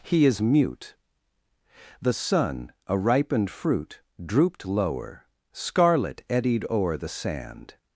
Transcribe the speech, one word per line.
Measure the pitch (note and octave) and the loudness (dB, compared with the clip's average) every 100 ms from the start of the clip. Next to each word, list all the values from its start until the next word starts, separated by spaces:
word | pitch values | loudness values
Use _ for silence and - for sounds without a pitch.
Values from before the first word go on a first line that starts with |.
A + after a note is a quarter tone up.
He | - E3+ | 0 4
is | C#3+ G2+ | 4 4
mute. | A2 D3 F#2+ B1+ - _ _ _ _ _ _ _ _ - - - | 4 4 2 -4 -18 _ _ _ _ _ _ _ _ -20 -20 -4
The | B2+ | -2
sun, | A#2 - F#3 G2+ B1+ B1+ _ - | -2 0 0 0 -4 -10 _ -4
a | G2 | 0
ripened | G#2 C3 D3 B2 G2 | 2 0 2 0 -2
fruit, | - E3 G2+ D2+ - _ - | -2 -2 -2 -4 -16 _ -16
Drooped | F2 A2+ F3+ - | -2 2 2 -2
lower. | F#2+ G2+ F#2 C2 A1 A1+ _ _ _ | -4 -2 -2 -4 -8 -16 _ _ _
Scarlet | - - - E3+ E3 F2 - - | -14 -4 4 4 4 0 -6 -4
eddied | B2 B2 A#2 - | -2 0 -2 0
o'er | A2 F2+ | 0 0
the | D2+ E2 | -2 -6
sand. | - G2 D2 A#1+ A1+ A1+ _ _ | -6 -6 -6 -8 -14 -18 _ _